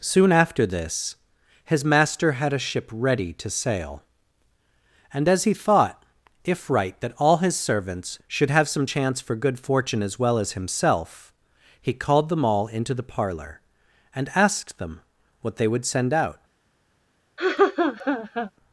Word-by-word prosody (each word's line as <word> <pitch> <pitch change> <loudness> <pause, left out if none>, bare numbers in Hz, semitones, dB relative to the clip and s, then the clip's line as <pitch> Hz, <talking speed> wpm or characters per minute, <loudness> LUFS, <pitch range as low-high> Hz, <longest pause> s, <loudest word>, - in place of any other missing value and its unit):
Soon 190 -1 +6
after 165 -5 +5
this, 85 -5 -4 0.5
his 155 -3 0
master 155 +1 +4
had 145 +2 -2
a 140 - 0
ship 130 +2 -4
ready 110 -7 -1
to - - -9
sail; - - -3 1.1
and 145 +3 -1
as 185 0 +5
he 210 - +3
thought 205 +1 +2 0.4
if 175 -4 -3
right 95 -8 0
that 120 -1 -6
all 155 +4 +6
his 180 -1 +1
servants 95 - -3
should 145 -2 +1
have 155 +1 +5
some 145 -2 -1
chance 130 -2 -1
for 125 -1 -5
good 125 +2 -1
fortune 130 -3 -1
as 100 0 -4
well 120 -2 +2
as 100 - -2
himself, 95 -3 -2 0.5
he - - -2
called 150 +2 +2
them 165 -5 0
all 105 0 +1
into 115 +4 -4
the 125 - -6
parlor 95 -11 -6 0.5
and 135 +1 -5
asked 205 +1 +2
them 80 -4 -11 0.4
what - - -7
they 110 - +1
would 120 +2 -1
send 125 +2 0
out. 160 0 0
135 Hz, 150 wpm, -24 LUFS, 110-155 Hz, 1.1 s, Soon